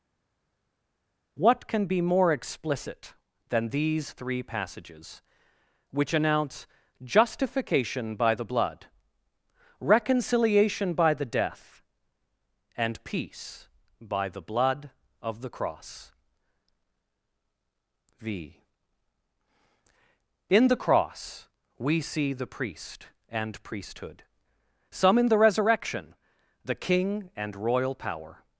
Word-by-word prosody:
What 245 +2 +4
can 210 -2 0
be 185 -1 0
more 175 0 +4
explicit 145 0 -5 0.4
than 115 -1 0
these 155 +2 -1
three 125 0 -5
passages, 80 -8 -9 0.7
which 145 +1 0
announce 150 -2 +1 0.4
justification 140 - +1
by 115 +1 +3
the 115 +1 -4
blood, 105 -9 -2 0.9
reconciliation 215 -3 +3
by 165 -2 +5
the 145 -1 -3
death, 120 - -4 0.9
and 115 -1 -3
peace - - -8 0.3
by' 100 -3 -3
the 100 - -11
blood 130 - -1 0.3
of 115 0 -7
the 130 - -7
cross - - -9 2.1
V 95 -9 -9 1.9
In 220 +7 +7
the 255 - +4
cross - - 0 0.3
we 150 +7 +1
see 145 -1 -2
the 130 -1 -6
Priest - - -9 0.2
and 110 -2 -5
priesthood; 100 -5 -11 0.7
some 190 +5 +5
in 240 - +5
the 220 -2 +5
resurrection, 220 +1 +3 0.5
the - - -2
King 185 +2 -1
and 105 0 -6
royal 125 +6 0
power. 85 -11 -9
145 Hz, 95 wpm, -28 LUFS, 115-190 Hz, 2.1 s, In